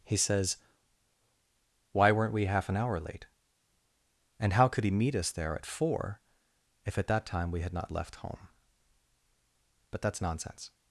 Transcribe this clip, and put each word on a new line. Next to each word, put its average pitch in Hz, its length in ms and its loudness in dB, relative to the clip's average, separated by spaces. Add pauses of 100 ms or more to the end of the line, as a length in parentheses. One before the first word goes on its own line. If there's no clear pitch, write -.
He 107 140 -2
says, 98 400 2 (1300)
Why 101 200 6
weren't 110 220 4
we 107 120 2
half 95 240 0
an 98 80 0
hour 110 220 0
late? - 280 -10 (1120)
and 104 120 2
how 127 140 8
could 120 160 0
he 107 60 2
meet 110 260 2
us 90 160 -2
there 80 240 -4
at - 120 -10
four 127 520 -2 (640)
if - 140 -4
at 101 80 0
that 110 220 0
time 87 240 -2
we 85 100 -2
had 87 100 -4
not 87 200 -6
left 82 240 -6
home? - 320 -12 (1400)
But - 100 -6
that's - 180 -2
nonsense. - 520 -6 (180)